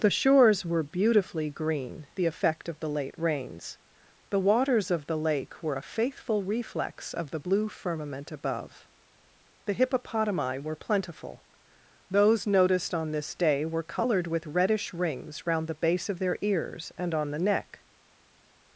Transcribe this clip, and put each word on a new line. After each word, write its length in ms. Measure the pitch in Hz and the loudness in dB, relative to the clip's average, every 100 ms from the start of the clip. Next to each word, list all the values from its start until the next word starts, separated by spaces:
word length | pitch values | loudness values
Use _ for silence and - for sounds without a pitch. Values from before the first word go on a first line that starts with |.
The 80 | 208 | 2
shores 560 | - 269 277 233 202 | 2 6 8 8 6
were 160 | 170 165 | 0 -2
beautifully 680 | 147 175 214 220 185 165 156 | 0 0 4 4 2 -4 -4
green, 560 | 143 156 151 127 87 147 | -2 -2 -2 -4 -10 -10
the 100 | - | -2
effect 420 | 170 - 175 156 - | -2 0 -2 0 -10
of 120 | 151 | -6
the 100 | 156 | -4
late 240 | 147 139 - | -4 -6 -4
rains; 580 | 165 147 120 85 - - _ _ _ _ _ | -2 -2 -6 -12 -14 -16 _ _ _ _ _
the 80 | 196 | 0
waters 500 | 190 226 269 233 185 | 4 4 4 2 2
of 160 | 170 | -2
the 120 | 143 160 | -2 -2
lake 440 | 156 147 - - | 0 0 -4 -6
were 140 | 160 | -4
a 80 | 139 | -4
faithful 580 | - - 254 - - 214 | -4 -2 -2 -4 -2 -2
reflex 720 | 190 226 233 165 139 - - | 0 -4 -4 -4 -6 -8 -8
of 160 | - 151 | -6 -4
the 100 | 160 | -6
blue 300 | 175 202 214 | 0 0 0
firmament 640 | - 185 160 147 139 147 | -4 -4 -4 -4 -8 -8
above. 560 | 151 139 117 - - - _ _ _ _ _ _ _ - | -6 -2 -2 -6 -16 -20 _ _ _ _ _ _ _ -6
The 80 | |
hippopotami 880 | 185 254 254 - 226 214 180 127 131 | 0 2 0 -2 -2 0 0 -2 -4
were 160 | 151 156 | -6 -8
plentiful. 680 | - 208 190 156 139 127 _ _ _ _ _ _ _ | 0 0 0 -10 -12 -14 _ _ _ _ _ _ _
Those 380 | 196 208 226 214 | 4 6 4 4
noticed 460 | 196 185 185 - | 4 6 4 0
on 180 | 165 156 | -4 -2
this 240 | 151 - - | -4 -6 0
day 300 | 165 143 160 | 2 4 0
were 180 | 160 | -2
coloured 420 | 160 - 247 196 170 | -4 -2 2 2 0
with 220 | 160 156 | -2 -2
reddish 460 | 165 190 214 - | 0 2 0 -2
rings 520 | 170 175 135 - - - | -2 -2 -2 -8 -8 -2
round 220 | 165 160 | -2 -2
the 140 | 151 | 0
base 260 | 165 180 - | 0 0 -2
of 120 | 175 | -2
their 180 | 185 - | -2 0
ears 540 | 208 190 - - - - | 0 0 -2 -8 -12 -6
and 160 | 175 | -2
on 180 | 156 147 | -2 -2
the 80 | 151 | 0
neck. 420 | 190 160 - - _ _ _ _ _ _ _ _ _ | 0 0 -4 -20 _ _ _ _ _ _ _ _ _